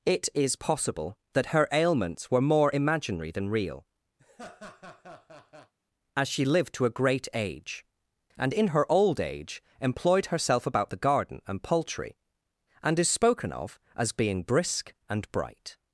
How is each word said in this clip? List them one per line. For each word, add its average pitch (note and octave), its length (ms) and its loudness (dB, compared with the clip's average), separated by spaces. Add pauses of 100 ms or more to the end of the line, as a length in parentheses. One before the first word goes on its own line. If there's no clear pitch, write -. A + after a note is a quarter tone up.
It F3+ 280 2
is C3+ 220 2
possible G2+ 640 -4 (160)
that C3 140 2
her D#3 260 2
ailments C#3+ 580 0
were B2 100 4
more D3 300 4
imaginary C#3 600 -2
than G2 180 -4
real, F#2 360 -2 (2250)
as C#3 100 0
she - 180 -2
lived D3 300 2
to B2+ 100 2
a A#2+ 40 4
great B2+ 440 0
age, F2+ 520 -6 (520)
and C3 160 -2
in G#3+ 160 2
her D3+ 240 2
old F#3 280 4
age D2 420 -6 (180)
employed F3 480 2
herself C#3 380 0
about G#2+ 240 0
the - 60 -6
garden C3 520 0
and G2 160 -6
poultry, - 540 -2 (640)
and D#3+ 160 0
is F3 120 2
spoken A#3 420 2
of C2 280 -10 (160)
as A2+ 160 -2
being G2 320 0
brisk - 500 -2 (160)
and G#2 220 -6
bright. - 460 -8 (160)